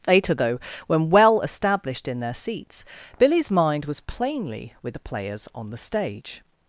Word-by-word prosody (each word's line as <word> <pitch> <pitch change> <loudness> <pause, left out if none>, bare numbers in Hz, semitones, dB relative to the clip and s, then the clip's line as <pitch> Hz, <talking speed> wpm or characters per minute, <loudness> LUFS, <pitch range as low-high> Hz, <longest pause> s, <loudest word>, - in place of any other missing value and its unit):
Later, 185 -1 +5
though, 120 -5 -2 0.3
when 160 0 +1
well 215 +3 +7
established 195 - 0
in 125 -2 -5
their 120 0 -6
seats, 225 - -1 0.4
Billy's 290 +1 +4
mind 155 -5 +1
was 150 -2 -3
plainly 245 - -7
with - - -10
the - - -13
players 100 +1 -5
on 115 -3 -12
the 120 - -11
stage. 200 - -3
160 Hz, 160 wpm, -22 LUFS, -, 0.4 s, well